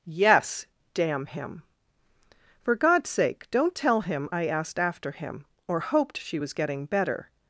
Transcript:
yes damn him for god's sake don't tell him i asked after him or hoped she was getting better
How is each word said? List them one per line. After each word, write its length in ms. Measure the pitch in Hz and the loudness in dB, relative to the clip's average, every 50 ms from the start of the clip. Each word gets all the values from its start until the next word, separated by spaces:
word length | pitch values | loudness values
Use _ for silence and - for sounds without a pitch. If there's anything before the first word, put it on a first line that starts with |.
| _ | _
yes 600 | 170 156 170 196 214 208 - - - - - - _ _ _ _ _ _ | -12 -2 2 6 8 8 8 6 2 -12 -12 -14 _ _ _ _ _ _
damn 340 | 190 170 160 147 139 135 | 0 0 0 0 -4 -4
him 360 | - - 147 131 - - 165 - _ _ _ _ _ _ _ _ _ _ _ _ _ _ _ _ _ _ _ | -8 -10 -10 -10 -10 -12 -16 -18 _ _ _ _ _ _ _ _ _ _ _ _ _ _ _ _ _ _ _
for 140 | _ - 240 | _ -2 0
god's 340 | 226 - 320 349 349 - - | 4 4 4 4 4 2 -2
sake 380 | - - 165 131 - _ - _ | 0 2 2 2 0 _ -10 _
don't 240 | - 247 302 359 359 | 0 2 2 2 -2
tell 260 | - - 254 233 220 | 0 0 2 2 2
him 280 | 175 175 165 135 143 - | 0 -2 -4 -4 -4 -4
i 160 | 180 170 170 | -4 -4 -2
asked 320 | 147 156 156 156 - - - | -2 -2 -2 -4 -4 -4 -2
after 320 | 175 175 175 - - 139 | -2 -2 -2 -4 -10 -10
him 340 | 135 - 156 - - 135 143 _ _ _ _ | -8 -8 -10 -10 -10 -12 -16 _ _ _ _
or 140 | - 175 165 | -4 -2 -2
hoped 380 | - - - 311 285 - - | -2 2 2 2 2 2 -6
she 220 | - - - - | -12 -10 -6 -6
was 160 | 151 147 139 - | -6 -6 -4 -4
getting 320 | - 156 147 143 139 143 | -4 -4 -4 -4 -6 -4
better 440 | 147 208 196 185 143 120 - - _ _ _ _ | -2 -2 0 0 0 -4 -6 -8 _ _ _ _